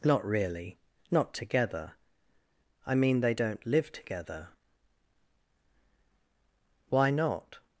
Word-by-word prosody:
"Not 145 -7 +4
really. 90 -4 -2 0.3
Not - - +2
together. - - -2 0.9
I 130 - 0
mean 130 -1 +4
they 120 -1 +3
don't 110 -2 -3
live 155 +5 +2
together." 80 - -10 2.4
"Why 135 +1 +5
not?" 155 +2 -2
120 Hz, 90 wpm, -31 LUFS, 95-135 Hz, 2.4 s, Why